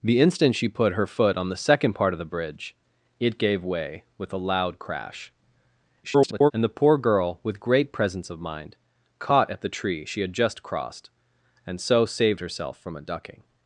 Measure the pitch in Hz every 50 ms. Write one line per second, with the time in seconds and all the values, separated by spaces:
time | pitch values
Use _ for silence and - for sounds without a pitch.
0 | - 107 120 120 147 180 170 - 160 135 113 - 123 110 - - 117 101 90 107
1 | 101 - - - 113 101 92 87 92 92 92 - - - 147 143 - 123 95 -
2 | 101 95 90 80 85 80 85 85 82 78 76 - - - _ _ _ _ _ _
3 | _ _ _ _ 120 120 110 - 113 101 104 92 87 90 90 85 78 71 76 92
4 | _ _ _ - 98 - - 95 92 95 95 92 92 90 - _ - - 82 69
5 | 55 50 - - - - _ _ _ _ _ _ _ _ _ _ _ _ _ _
6 | _ - - 143 135 - - 101 139 147 - 113 113 107 - - 143 147 156 143
7 | 120 117 107 98 90 87 87 _ _ 110 98 101 - 120 123 135 147 139 - -
8 | 107 98 87 92 85 - 87 80 85 82 78 78 76 - - _ _ _ _ _
9 | _ _ _ _ - - 143 135 117 - 95 - - 98 - - - 101 90 78
10 | 73 - - 104 98 92 90 120 117 107 - - - - - 78 65 58 - -
11 | _ - _ _ _ _ _ _ _ _ _ _ _ 92 90 90 - - 123 117
12 | 117 107 - - 117 107 104 90 90 82 - - 82 65 64 _ _ 90 80 76
13 | 78 87 85 82 - - - - _ _ _ _ _